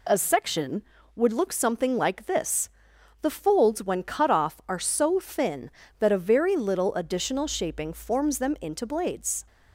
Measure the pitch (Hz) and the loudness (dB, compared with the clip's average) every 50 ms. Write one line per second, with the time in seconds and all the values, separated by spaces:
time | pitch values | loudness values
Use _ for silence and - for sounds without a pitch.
0 | _ - 208 196 - - 330 381 - - - 170 147 131 139 214 - _ _ - | _ 2 2 2 2 2 0 0 0 -2 -4 -4 -4 -4 -6 -8 -8 _ _ -20
1 | _ _ _ 214 233 240 220 247 381 - - - - 254 233 - 254 254 254 220 | _ _ _ 0 0 2 2 0 -2 -2 -2 -2 0 0 0 0 0 0 2 2
2 | 151 170 196 - 214 - 370 - - - - - - - _ _ _ _ _ - | 0 0 -2 -4 -6 -2 -2 -2 0 0 -4 -4 -4 -6 _ _ _ _ _ -20
3 | - - _ _ - 311 - - - 403 415 381 240 214 220 - 202 190 185 185 | -20 -20 _ _ -4 -4 -4 0 2 4 6 6 6 4 4 0 -4 -4 -4 -4
4 | 185 - - - 302 311 214 160 147 156 - - _ - 185 175 - - - - | -4 -8 0 0 2 4 4 2 2 0 -4 -10 _ -8 -6 -4 -2 -4 0 2
5 | 302 320 370 381 - - - - 277 190 147 135 120 - _ - - - _ _ | 2 2 2 -2 -2 -4 -2 -2 -2 -2 -2 -6 -12 -14 _ -20 -20 -20 _ _
6 | 220 208 208 190 170 190 226 262 330 370 403 320 220 196 190 185 185 196 - 180 | 2 4 4 2 4 4 4 4 4 2 0 0 0 0 0 0 0 0 0 -2
7 | 175 151 185 175 - - 262 269 302 302 - - 190 160 - - 151 156 165 - | -4 -4 -4 -4 -2 -2 -2 -2 -2 -4 -2 -4 -4 -4 -4 -6 -8 -8 -8 -10
8 | - - 226 269 294 302 269 - 254 269 302 - - - 156 - 240 220 294 330 | -4 -2 0 2 2 0 0 0 -2 -2 -2 -4 -6 -8 -6 -6 -6 -4 -4 -2
9 | 359 226 147 - - - - - - _ _ _ _ _ | -2 -4 -4 -4 -6 -6 -6 -6 -8 _ _ _ _ _